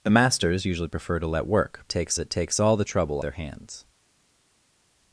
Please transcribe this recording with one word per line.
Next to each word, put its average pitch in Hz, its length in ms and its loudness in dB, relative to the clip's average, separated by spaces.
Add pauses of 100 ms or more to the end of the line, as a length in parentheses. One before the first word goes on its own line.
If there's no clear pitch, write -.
The 104 60 0
masters 104 560 4
usually 85 220 -2
prefer 85 320 -4
to 82 80 -4
let 80 180 0
work, - 440 0
takes 85 300 -2
it - 140 -6
takes 87 300 -2
all 107 160 4
the 101 80 0
trouble 73 340 -2
their 73 140 -4
hands. - 540 -12 (1300)